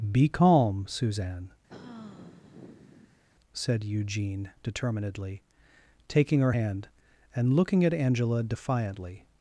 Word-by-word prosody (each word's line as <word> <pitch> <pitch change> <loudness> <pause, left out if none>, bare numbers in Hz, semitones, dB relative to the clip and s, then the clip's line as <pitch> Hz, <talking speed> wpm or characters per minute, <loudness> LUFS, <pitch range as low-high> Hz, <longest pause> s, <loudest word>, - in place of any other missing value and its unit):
"Be 135 +7 +5
calm, 140 - +5
Suzanne," 95 -6 -5 2.0
said 115 -4 -2
Eugene 100 -2 -5
determinedly, 105 -4 -6 0.7
taking 150 -1 +3
her 130 -1 +3
hand 110 -5 -1 0.5
and 125 +3 +2
looking 185 0 +4
at 170 -1 +3
Angela 120 -6 +1
defiantly. 105 -6 -5
115 Hz, 90 wpm, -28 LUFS, 100-130 Hz, 2.0 s, Be